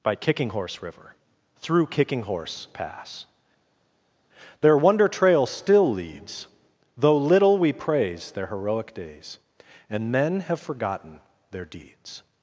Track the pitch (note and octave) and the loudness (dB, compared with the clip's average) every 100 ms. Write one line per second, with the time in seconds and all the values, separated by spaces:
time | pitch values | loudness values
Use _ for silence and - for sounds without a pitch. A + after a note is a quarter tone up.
0 | A2 G2+ - D#3 B2 G#2 F2+ - F2 - | -2 -2 -2 -2 -4 -4 -8 -10 -14 -16
1 | - _ _ _ _ _ - E3+ D#3 - | -20 _ _ _ _ _ 0 0 2 0
2 | C#3 C3 G#2 F2+ D#2 - - - D#2+ - | 0 0 -4 -6 -8 -14 -16 -12 -12 -12
3 | - - - _ _ _ _ _ _ _ | -16 -18 -20 _ _ _ _ _ _ _
4 | _ _ _ _ - _ D3+ D3 E3+ G#3 | _ _ _ _ -20 _ 4 6 4 4
5 | G3+ - F#3+ E3 B2+ - - G#3 E3+ G2 | 2 4 4 4 2 -2 4 4 4 0
6 | E2+ - - - - _ _ _ _ - | -6 -12 -16 -18 -18 _ _ _ _ 0
7 | D3 D3+ C#3+ F#3+ G3 G3 E3 C3 - D3+ | 2 4 4 4 6 4 2 0 -2 0
8 | G2 E2+ - - F#2 G2+ G2+ A2 A2+ - | 0 -4 -12 -10 -8 -6 -4 -4 -6 -12
9 | D#2+ D2+ - - _ _ - - _ G#2+ | -14 -16 -20 -20 _ _ -20 -20 _ -6
10 | A2+ B2+ D3+ F#3+ F3 E3 - C3 G#2+ F#2+ | -2 -2 -2 -4 -6 -8 -8 -6 -6 -6
11 | D#2+ D2+ _ _ _ F#2+ E2+ F2 C#2 _ | -12 -20 _ _ _ -14 -14 -16 -20 _
12 | - - _ _ | -20 -20 _ _